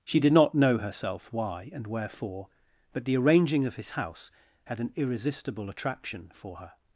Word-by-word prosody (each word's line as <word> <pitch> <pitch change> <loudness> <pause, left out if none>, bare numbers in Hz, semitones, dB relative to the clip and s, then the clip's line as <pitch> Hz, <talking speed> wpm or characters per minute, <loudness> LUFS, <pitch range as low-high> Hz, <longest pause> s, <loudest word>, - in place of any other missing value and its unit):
She 160 - +2
did 145 0 +5
not 160 -1 +7
know 135 -4 +6
herself 105 -2 -7
why 105 -6 -5
and 120 -7 -9
wherefore, 105 -3 -7 0.5
but 130 -2 -6
the 130 0 +2
arranging 150 +1 +5
of 125 - -5
his - - -10
house - - -7 0.3
had 120 - -8
an 120 - -4
irresistible 125 -6 -4
attraction - - -7
for - - -14
her. - - -16
125 Hz, 175 wpm, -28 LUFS, 110-145 Hz, 0.5 s, not